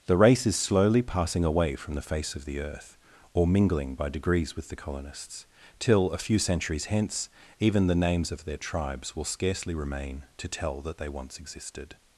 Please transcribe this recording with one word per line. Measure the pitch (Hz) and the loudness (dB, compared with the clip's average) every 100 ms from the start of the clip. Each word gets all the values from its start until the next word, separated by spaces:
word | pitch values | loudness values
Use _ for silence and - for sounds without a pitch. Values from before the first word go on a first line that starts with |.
| - | 2
The | 90 | 8
race | 107 127 113 | 8 8 4
is | |
slowly | 92 - 95 104 120 | 0 2 4 6 4
passing | 120 95 85 90 | 2 -2 0 2
away | 82 80 82 | 2 4 2
from | 67 - | -2 -6
the | 71 - | -8 -4
face | 80 76 | -4 -4
of | 76 71 | -8 -8
the | 71 | -8
earth, | 73 76 - - _ - - | -8 -10 -18 -20 _ -20 -4
or | 90 87 | 0 4
mingling | 98 101 80 67 | 4 4 2 -2
by | 67 73 | -6 -6
degrees | 71 87 87 76 | -4 0 0 0
with | - - | -8 -12
the | - | -12
colonists, | - 69 71 - - - - _ - _ | -10 -10 -12 -16 -16 -18 -20 _ -20 _
till, | - 104 92 | 4 6 4
a | 82 | -2
few | - 107 | 0 2
centuries | - 87 - 78 | 2 0 -2 -6
hence, | - 107 107 - - _ - _ | -2 -2 -2 -6 -10 _ -20 _
even | 107 101 90 | 2 4 4
the | 87 | 4
names | 87 87 80 | 2 0 -2
of | 82 | -6
their | - 73 | -8 -10
tribes | - 85 69 67 - - | -6 -4 -4 -6 -10 -8
will | 73 | -8
scarcely | - 95 95 90 | -2 -2 -2 -4
remain | 82 71 69 69 67 - - | -4 -4 -6 -8 -10 -14 -14
to | 87 | -10
tell | - 80 69 | -6 -6 -4
that | 76 78 | -8 -8
they | 73 | -8
once | 69 65 - | -8 -12 -14
existed. | 71 - - - 71 - _ | -16 -16 -14 -14 -16 -18 _